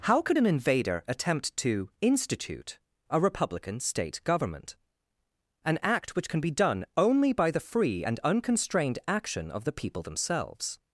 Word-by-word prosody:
How -, -, +5 dB
could 345 Hz, -2 st, +2 dB
an 265 Hz, -, +6 dB
invader 125 Hz, -, +2 dB
attempt 140 Hz, +4 st, -1 dB
to 105 Hz, -7 st, -1 dB
"institute" 260 Hz, +3 st, 0 dB, 0.3 s
a -, -, +3 dB
republican 100 Hz, -, -1 dB
State -, -, -2 dB
government? 150 Hz, -, -2 dB, 0.9 s
an 160 Hz, 0 st, +2 dB
act 230 Hz, +4 st, 0 dB
which 180 Hz, -, -2 dB
can 165 Hz, -, 0 dB
be 165 Hz, +2 st, -1 dB
done 95 Hz, -9 st, +2 dB
only 270 Hz, +5 st, +5 dB
by 165 Hz, -7 st, +3 dB
the 165 Hz, -, 0 dB
free 155 Hz, -, -1 dB
and 115 Hz, 0 st, -2 dB
unconstrained 200 Hz, -, +1 dB
action 190 Hz, -, -2 dB
of 105 Hz, +2 st, -8 dB
the -, -, -1 dB
people -, -, -7 dB
themselves. -, -, -3 dB
165 Hz, 155 wpm, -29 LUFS, -, 0.9 s, an